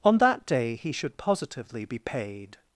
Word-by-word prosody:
On 210 +2 +9
that 250 +2 +6
day 115 -2 +1
he 155 +7 -5
should 150 0 -4
positively 135 - -2
be 120 +1 -7
paid. 100 -6 -7
125 Hz, 175 wpm, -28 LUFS, 115-190 Hz, -, On